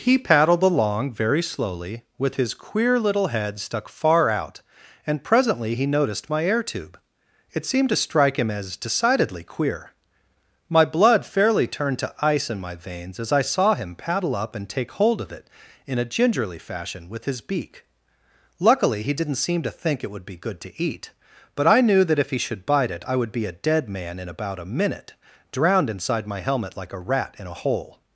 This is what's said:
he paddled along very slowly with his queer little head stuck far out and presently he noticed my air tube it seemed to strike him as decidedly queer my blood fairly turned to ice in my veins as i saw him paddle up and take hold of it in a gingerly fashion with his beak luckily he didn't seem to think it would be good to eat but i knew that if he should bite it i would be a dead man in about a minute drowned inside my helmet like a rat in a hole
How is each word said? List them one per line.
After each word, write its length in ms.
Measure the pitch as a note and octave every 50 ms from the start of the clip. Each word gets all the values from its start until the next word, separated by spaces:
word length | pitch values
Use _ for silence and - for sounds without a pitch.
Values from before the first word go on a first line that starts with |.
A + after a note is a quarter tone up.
he 160 | - B3 C4
paddled 460 | C4 C4 - E3 D3 D#3 D#3+ F3 E3+ F#3
along 480 | F#3+ F3+ C3+ G#2+ G#2 G#2 G#2+ C3 C#3
very 320 | A2+ - A2 A2 C3+ D#3+ E3+
slowly 600 | - - - A#2+ G2 F2+ F2 F2 F2+ G#2+ A#2 _ _ _
with 160 | - C3 C3+ -
his 220 | - B2+ A2 -
queer 440 | - - - - G#3+ A#3 B3 B3 B3
little 280 | G#3+ G#3 G3+ G3+ G3
head 320 | D3 A#2 A2 G#2 G#2 G#2 G#2
stuck 280 | - - - A2 -
far 440 | - - - - D#3 D#3+ E3+ D3+ A2+
out 300 | G#2+ G2 D#2+ D2 - - _ _ _ - - - - _ _
and 180 | - D3+ D3 -
presently 520 | - A3 B3 C4 A#3+ - A#2+ A2+ A2 A#2
he 100 | A2+ C3
noticed 420 | C#3+ C#3+ D3 D3 A2 G#2 - -
my 160 | - D3+ D#3 D#3+
air 200 | F3+ G#3+ A#3+ A3
tube 360 | - - F#2+ D#2 D#2+ - - _ _ _ _ _ _ _ _ _ _
it 160 | - E3 -
seemed 220 | - - C3+ C3+ B2+
to 140 | E3+ - -
strike 360 | - - D#3 C#3+ C#3 C3 -
him 100 | A#2+ A2
as 280 | G#2 G#2 G2 F#2+ F#2
decidedly 680 | _ - - - - - A#3+ C4 - D3+ G2 F#2 E2+ E2+
queer 500 | _ - - D#3 C3+ F2+ D#2+ - - _ _ _ _ _ _ _ _ _ _ _ _ _ _ _
my 180 | _ E3 D#3+ D#3
blood 380 | C#3 D#3 D#3+ G3 A#3 A#3+ F3+ C3
fairly 440 | - - G3 G3+ A3+ A3+ F3+ B2
turned 320 | - - - D3 C#3 C3 A#2+
to 160 | - - - -
ice 300 | D3+ D3+ D3+ D3 - -
in 100 | A2 G2
my 140 | F2+ F2+ F2
veins 460 | E2+ F2 F#2+ F2+ F2 F2 F2+ F#2 -
as 120 | A#2 A2
i 120 | D3 C#3+ C3+
saw 320 | - - - F#3+ G#3+ G#3
him 200 | C3 G#2 F2 F2
paddle 400 | - - E3+ F3 G3 F#3+ D3+ A#2+
up 200 | G2+ G#2+ - -
and 120 | G#2 G2+
take 260 | - - C3+ B2 - -
hold 280 | - G3+ A#3 A#3 D#3+
of 100 | G2 E2
it 160 | E2 - - _ _ - - - - _ _
in 140 | - C3 A#2+
a 60 | B2
gingerly 520 | A#2+ - - A#3+ B3 G3+ D3 A2+ F#2 F2
fashion 500 | D#2+ - - G2 F2 E2+ - - F2+ E2+
with 180 | F2 G#2+ A#2 -
his 140 | C#3+ C3 A#2+
beak 460 | _ - G3 E3 - - - - _ _ _ _ _ _ _ _ _ _ _ _ _ _ _ _
luckily 440 | F3 G#3+ C4 C4 A3 D3 A2 G#2 G#2+
he 100 | C3+ C#3+
didn't 220 | C3+ D#3+ - C3
seem 260 | - - - F3 E3+
to 100 | C#3 A2+
think 320 | - _ - E3 D3 - -
it 60 | G2+
would 160 | G#2 G2 F2+
be 100 | - F#2+
good 240 | E2+ - A#2 G2 F2
to 120 | - G2 - -
eat 300 | E3+ D#3+ - - - - _ _ _ _ - - - _ _
but 140 | - C#3+
i 120 | D#3 G3+ B3+
knew 240 | B3 A3 G3 F#3+ F#3
that 120 | D#3+ D#3
if 140 | C#3+ C#3 -
he 80 | C#3 A#2
should 260 | - - A#2 G2 -
bite 240 | - D3 C#3+ C3 G#2+
it 160 | F2 E2+ -
i 80 | B2 C3
would 160 | C3 A#2+ A2
be 140 | - B2 A2
a 180 | G2 F2 - -
dead 240 | D#3 D#3 D#3+ C3+
man 300 | G#2+ G2 F#2+ F2 E2+ F2
in 120 | F#2 F#2 F2+
about 280 | E2+ - G#2+ G2+ F#2+
a 80 | F2 E2+
minute 480 | F2+ A2 D3 G3+ F#3 A2 - - - - _ _ _ _ _ _ _
drowned 400 | - C3 D3 F3 G3 F#3+ D#3 A#2
inside 340 | G2+ F#2+ - - A#2+ A2 G2
my 140 | G#2 G2+ G2
helmet 360 | F2+ C3 C#3 B2+ G#2 F#2+ -
like 160 | G2 F#2 -
a 60 | -
rat 380 | F#2 F2 F#2+ C3 C3 G#2+ - -
in 80 | - G2
a 80 | F2 E2+
hole 460 | - - C3 B2 F#2 D2 - - _ _ _ _